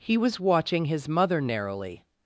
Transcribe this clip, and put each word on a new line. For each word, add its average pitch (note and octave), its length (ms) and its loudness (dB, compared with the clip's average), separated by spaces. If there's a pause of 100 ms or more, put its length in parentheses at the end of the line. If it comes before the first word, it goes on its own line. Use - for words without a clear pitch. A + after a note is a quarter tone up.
He A3+ 140 0
was A#3 220 0
watching E3+ 460 2
his D3 220 -4
mother E3+ 340 2
narrowly. G2 640 -6 (200)